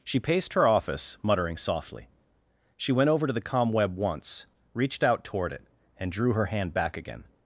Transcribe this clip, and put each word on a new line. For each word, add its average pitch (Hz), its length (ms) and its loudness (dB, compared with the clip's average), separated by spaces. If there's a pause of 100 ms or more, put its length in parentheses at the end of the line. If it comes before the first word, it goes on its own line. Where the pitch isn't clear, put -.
She - 160 -2
paced 170 340 -2
her 165 140 4
office, 98 540 2
muttering 90 360 0
softly. 80 520 -4 (680)
She - 140 -4
went 135 180 4
over 156 180 2
to 131 60 -2
the 113 80 -2
ComWeb 110 520 2
once, 90 520 -2 (280)
reached 135 300 -2
out 123 200 2
toward 87 300 -4
it 69 100 -14 (340)
and 92 140 -4
drew 113 220 0
her 107 120 2
hand 92 280 -4
back - 240 -2
again. 57 280 -12 (200)